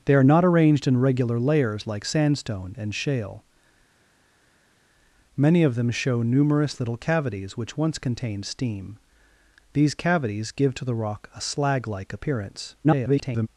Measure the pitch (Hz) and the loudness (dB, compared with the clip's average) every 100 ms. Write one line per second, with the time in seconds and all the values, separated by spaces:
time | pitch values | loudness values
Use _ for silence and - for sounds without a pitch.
0 | - 139 131 160 180 170 156 147 - 123 | 4 6 8 6 6 6 6 4 2 2
1 | 131 127 117 117 127 156 120 107 110 104 | 2 2 0 0 2 2 2 -2 -6 -8
2 | - 156 147 143 - 98 92 101 104 104 | -2 0 2 0 -4 -8 -10 -8 -8 -6
3 | - 131 98 104 _ _ _ _ _ _ | -4 -4 -6 -12 _ _ _ _ _ _
4 | _ _ _ _ _ _ _ _ _ _ | _ _ _ _ _ _ _ _ _ _
5 | _ _ _ - 143 175 156 120 120 113 | _ _ _ 0 4 6 4 2 -2 -2
6 | 139 120 117 127 147 147 147 - 117 117 | -2 0 2 2 2 2 0 -4 -8 -6
7 | - 165 135 101 95 - 110 - 156 - | -2 -2 -2 -8 -10 -10 -8 -4 -4 -2
8 | 135 117 120 101 101 - 127 101 95 107 | -6 -4 -6 -6 -10 -6 -6 -6 -12 -16
9 | _ _ _ _ _ _ _ 143 147 - | _ _ _ _ _ _ _ 0 0 0
10 | 170 175 123 104 110 - 139 127 127 113 | -2 0 -2 -6 -8 0 0 0 -6 -4
11 | 107 104 - - - - 143 135 113 98 | -4 -6 -14 -12 -8 -4 -2 -2 -4 -10
12 | 101 104 - 127 98 - - _ 143 143 | -10 -8 -4 -4 -6 -12 -18 _ 2 2
13 | 123 139 - 117 110 | 2 0 0 -4 -4